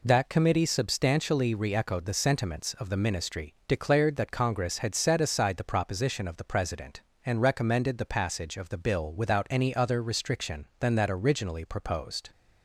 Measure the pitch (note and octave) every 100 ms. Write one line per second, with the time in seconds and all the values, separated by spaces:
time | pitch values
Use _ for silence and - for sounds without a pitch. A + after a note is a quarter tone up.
0 | A#2+ B2 - E3 D#3+ E3 E3 - A2+ -
1 | C3 D3+ - D3 B2 G#2+ G#2+ G2+ - F2+
2 | F2+ G2 C#3 C#3 F#2 D2+ - - F2+ G2
3 | A2 F#2 - - D2+ _ - C#3 - D3
4 | D3+ D3 D#3+ - A#2+ G#2 F2 - A#2 -
5 | - E3 C#3+ - G#2 F2+ - F#2+ - G2
6 | C3 - F#2 D#2+ - G#2+ F2+ D2+ - -
7 | _ _ - A2+ B2+ - A2+ A#2+ B2+ B2
8 | G#2+ A2+ F2+ - E2 - F#2 F#2 A2+ F#2
9 | D#2 E2+ A2+ G2+ - C3 C3 B2+ A#2+ A#2+
10 | A#2 A2 - B2 - D2+ - _ B2 A2+
11 | G2+ F#2 A#2+ D3 G2 D#2+ D#2+ G#2+ - E2
12 | - - - _ _ _